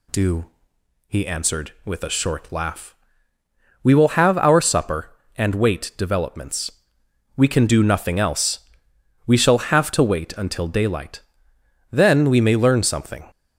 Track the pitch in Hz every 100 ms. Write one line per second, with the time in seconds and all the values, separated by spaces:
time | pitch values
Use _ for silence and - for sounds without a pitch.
0 | _ - 95 82 82 _ _ _ _ _
1 | _ 104 95 82 76 80 73 _ - 85
2 | 78 - 95 78 - 82 80 - - _
3 | _ _ _ _ _ _ _ _ 131 139
4 | 151 - 175 185 151 165 - 85 - 78
5 | - _ _ - 104 98 117 90 - -
6 | 92 98 80 - 67 - - _ _ _
7 | _ _ _ - 139 139 113 113 104 101
8 | - 87 101 73 - - _ _ _ _
9 | _ _ - 120 - 120 - 151 151 -
10 | 120 87 82 - 95 - 85 104 107 85
11 | 71 - _ _ _ _ _ _ _ 120
12 | 202 143 143 123 110 113 123 123 101 73
13 | - - - _ _